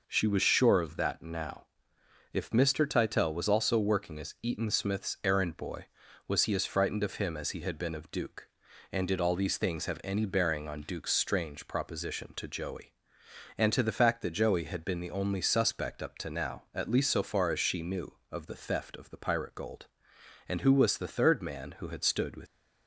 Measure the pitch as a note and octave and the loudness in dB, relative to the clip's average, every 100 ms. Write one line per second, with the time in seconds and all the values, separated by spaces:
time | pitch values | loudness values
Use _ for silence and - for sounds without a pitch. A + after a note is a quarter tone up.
0 | _ - G#2+ G2 - - B2 F#2+ E2 D#2 | _ 0 2 4 4 6 6 6 2 0
1 | D2+ - E2 E2 D#2 - _ _ _ _ | -2 -2 -6 -6 -6 -8 _ _ _ _
2 | _ - _ F#2+ - A2+ C3+ - D3 B2+ | _ -20 _ -4 2 4 4 4 2 4
3 | A2+ A#2+ E2 D#2 G#2 G#2+ - A2+ G#2 G#2 | 2 2 2 0 2 2 4 2 4 0
4 | - D2+ D2 - A#2+ A#2+ A2 - G2+ G2 | 0 -8 -10 -6 -4 -2 -2 0 0 -2
5 | - - G2 G2 F2 D#2+ D2+ D2 - _ | -4 -2 2 2 2 -4 -8 -8 -12 _
6 | - - - G2 - G2 - G2 G2 G2+ | -20 -20 -2 0 2 0 0 2 2 2
7 | G2+ - F#2+ D#2 D2+ F2 F2 D#2 E2+ D#2+ | -2 -2 -2 -2 -4 -4 -4 -2 -4 -4
8 | D#2 F#2+ D#2+ - - _ _ - - F#2+ | -4 -6 -4 -10 -20 _ _ -20 -6 -2
9 | F#2 F#2 F2 F2+ G2 - G2 E2 - E2 | 0 2 2 2 0 0 -2 -2 -4 -6
10 | F#2+ G2+ G#2+ F#2 F2 D2+ D#2 D2+ D2+ E2+ | -2 -2 0 2 2 0 -4 -8 -6 -6
11 | - - - F#2+ D#2+ D2+ - E2+ - D#2+ | -2 -2 2 0 0 -8 -4 -4 -4 -6
12 | D#2+ - - - D2+ - D2+ C2 - _ | -4 -6 -8 -10 -8 -6 -6 -8 -14 _
13 | _ _ - - - - G#2+ A#2+ A2 - | _ _ -20 -18 -14 0 2 2 0 4
14 | A#2+ - F2+ E2 A2 F#2 D#2 F2 F2 F2 | 4 4 -6 2 2 2 0 -4 -4 -4
15 | F2 G2 G2+ G2 - A2+ A2 - C2 - | -4 -2 0 0 0 2 0 -2 -6 -4
16 | D2+ - D#2+ D#2+ C#2+ B1+ _ - - B2 | -10 -8 -6 -4 -4 -6 _ -6 2 2
17 | - A2 - G2+ F2 F#2 - F2 E2+ F#2+ | 2 0 0 0 2 0 0 -2 -2 -4
18 | - _ _ E2+ D#2 - - E2+ - - | -4 _ _ -10 -8 -12 -4 -4 -4 -16
19 | C#2 - - E2 C2+ - B1+ C2 - _ | -16 -8 -2 -2 -4 -8 -8 -10 -16 _
20 | _ - - - - F2+ A2+ C3+ A2+ - | _ -20 -20 -20 -6 2 4 6 6 2
21 | F2+ - C#3 C3+ E2+ C#2 C#2+ - E2 D#2 | -4 2 2 2 -2 -6 -8 -8 -8 -2
22 | - - D2+ D2 - _ _ _ | -2 0 -4 -6 -16 _ _ _